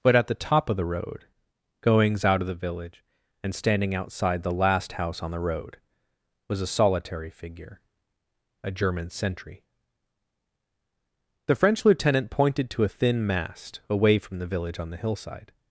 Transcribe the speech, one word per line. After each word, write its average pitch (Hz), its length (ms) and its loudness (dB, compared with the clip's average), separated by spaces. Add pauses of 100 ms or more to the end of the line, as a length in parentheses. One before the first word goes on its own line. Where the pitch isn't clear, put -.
But 127 120 6
at 120 120 4
the 113 80 0
top - 340 0
of 101 80 0
the 90 80 -2
road, - 400 -6 (560)
goings 107 440 4
out 95 160 4
of 90 60 -4
the 92 80 -6
village 87 480 -8 (400)
and 98 100 -4
standing 101 400 0
outside 90 500 -2
the 92 80 -2
last 92 420 2
house 85 280 -6
on 82 100 -6
the 85 80 -6
road, 82 380 -6 (720)
was 98 140 -4
a 92 60 -4
solitary 87 640 0
figure 85 520 -16 (840)
a 98 80 -6
German 90 380 -2
sentry. - 540 -6 (1800)
The 143 80 4
French 214 280 2
lieutenant 143 460 4
pointed 139 420 0
to 113 120 0
a 101 60 2
thin 120 360 0
mast - 640 -4
away 107 300 4
from 92 200 -8
the 90 80 -6
village 85 320 -4
on 82 120 -8
the 85 60 -8
hillside. - 540 -8 (180)